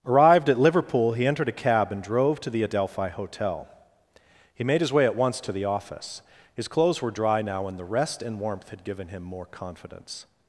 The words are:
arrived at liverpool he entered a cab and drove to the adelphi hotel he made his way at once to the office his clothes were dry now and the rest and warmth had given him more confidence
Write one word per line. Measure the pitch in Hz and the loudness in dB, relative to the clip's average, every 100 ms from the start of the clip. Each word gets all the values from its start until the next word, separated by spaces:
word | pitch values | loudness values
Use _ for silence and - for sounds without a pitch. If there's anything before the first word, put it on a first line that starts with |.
arrived | - 131 156 175 143 | 4 8 10 8 6
at | 120 | 4
liverpool | 151 170 - 131 113 | 6 4 0 2 2
he | 117 127 | 2 0
entered | 147 139 | 0 -4
a | |
cab | - 131 113 101 | -2 2 2 2
and | 101 | -4
drove | 92 117 139 147 | -4 0 0 -2
to | - | -4
the | 113 | -2
adelphi | 107 104 98 - 95 | -2 0 -2 -4 -6
hotel | 85 98 - 104 80 - - _ _ _ _ _ _ _ | -6 -12 -6 -6 -6 -12 -20 _ _ _ _ _ _ _
he | - | -6
made | 123 160 | 0 0
his | 156 | 2
way | 143 127 | 4 2
at | 107 | 2
once | 127 113 | 0 0
to | - | -6
the | 98 98 | -4 -2
office | 101 - - - - _ - _ | -2 -6 -14 -14 -16 _ -20 _
his | - 113 | -12 -4
clothes | 160 170 170 | 0 2 0
were | 120 | -4
dry | 104 110 110 | 0 0 2
now | 107 95 98 | 0 -4 -6
and | 92 | -8
the | 90 | -4
rest | 113 156 - | -2 -2 -6
and | 117 107 | -8 -6
warmth | 107 95 - | -6 -6 -10
had | 101 | -14
given | - 98 87 | -10 -10 -10
him | 92 | -12
more | 90 92 87 | -10 -12 -12
confidence | - 90 85 - 90 - - - _ | -12 -12 -12 -16 -18 -16 -18 -18 _